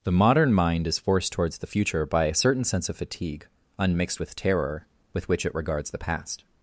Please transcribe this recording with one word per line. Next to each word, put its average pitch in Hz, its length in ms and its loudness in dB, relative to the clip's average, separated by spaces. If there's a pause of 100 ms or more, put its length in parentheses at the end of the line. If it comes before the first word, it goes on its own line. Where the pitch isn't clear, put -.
The 98 80 0
modern 123 400 4
mind 85 360 2
is 80 100 -2
forced 95 340 0
towards 85 280 -2
the - 80 -8
future 85 400 -2
by 82 180 2
a 78 80 0
certain 127 300 2
sense 92 260 -2
of 85 80 -8
fatigue, 78 480 -8 (320)
unmixed 90 420 0
with - 180 -8
terror, 78 500 0 (260)
with - 160 -6
which 90 160 0
it 90 100 -4
regards 76 360 -4
the - 80 -10
past. - 460 -6 (180)